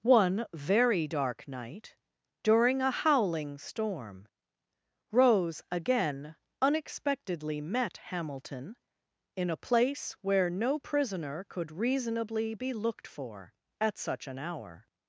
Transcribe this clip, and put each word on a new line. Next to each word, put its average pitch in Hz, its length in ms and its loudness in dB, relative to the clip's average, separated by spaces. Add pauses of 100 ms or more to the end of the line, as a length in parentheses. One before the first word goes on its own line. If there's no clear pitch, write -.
One 214 480 6
very 185 560 2
dark 143 440 -2
night, 131 480 -10 (480)
during 233 360 4
a 262 100 2
howling 170 680 2
storm, 117 720 -6 (840)
Rose 214 500 4 (120)
again, 160 640 0 (240)
unexpectedly 190 1000 -2
met 202 360 -4
Hamilton 147 800 -8 (580)
in 180 160 0
a 160 60 -2
place 247 640 2
where 190 280 2
no 233 300 0
prisoner 190 720 -2
could 165 220 -6
reasonably 226 840 -2
be 254 220 -6
looked 220 340 -4
for 107 460 -10 (260)
at 214 180 0
such - 300 -4
an 127 100 -8
hour. 127 480 -8 (240)